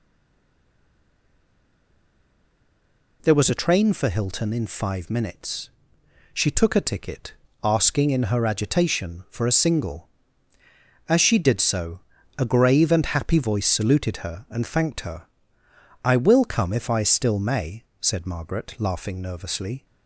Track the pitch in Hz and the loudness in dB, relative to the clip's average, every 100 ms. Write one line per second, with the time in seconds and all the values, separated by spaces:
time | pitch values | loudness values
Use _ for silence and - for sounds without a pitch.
0 | _ _ _ _ _ _ _ _ _ _ | _ _ _ _ _ _ _ _ _ _
1 | _ _ _ _ _ _ _ _ _ _ | _ _ _ _ _ _ _ _ _ _
2 | _ _ _ _ _ _ _ _ _ _ | _ _ _ _ _ _ _ _ _ _
3 | _ _ 170 147 135 123 - 185 214 190 | _ _ 4 4 4 0 2 4 4 2
4 | 123 90 98 - 107 117 110 - 101 95 | 0 -2 -4 -4 -4 -2 -6 -4 -4 -4
5 | 85 117 104 - - - - _ _ _ | -4 -4 -4 -8 -12 -12 -12 _ _ _
6 | _ _ _ - 151 - 214 208 - - | _ _ _ -2 0 2 2 2 -2 -6
7 | - 73 - - _ _ 107 110 - - | -8 -12 -14 -20 _ _ 0 2 2 0
8 | 143 131 110 123 113 104 104 180 170 - | 0 0 0 0 0 -2 -2 0 0 -2
9 | 87 85 - - 120 - 170 165 101 71 | -6 -10 -16 -4 0 2 2 0 -2 -10
10 | - _ _ _ _ _ _ _ _ _ | -16 _ _ _ _ _ _ _ _ _
11 | - 170 - 226 143 107 - 95 85 87 | -2 2 4 4 2 2 0 -2 -6 -10
12 | _ _ _ - 123 123 127 139 160 170 | _ _ _ -6 0 4 6 6 4 2
13 | - 143 - 160 113 104 - - 110 143 | 2 -2 2 2 2 -2 0 0 2 2
14 | - - 87 87 - 117 117 160 160 - | 2 -6 -10 -10 -10 -6 -2 -2 -2 -6
15 | 95 82 - _ _ _ _ _ _ - | -10 -12 -16 _ _ _ _ _ _ -4
16 | 127 127 143 254 247 - 90 113 - 113 | 2 4 6 6 4 0 -2 -2 -2 0
17 | 104 - 120 104 101 131 80 107 _ _ | 0 2 0 0 -2 -4 -6 -12 _ _
18 | - 95 87 85 85 95 - - 104 90 | -4 -4 -6 -8 -6 -8 -8 -4 -4 -4
19 | - 92 92 87 92 - 95 131 _ _ | -6 -8 -8 -8 -8 -6 -6 -8 _ _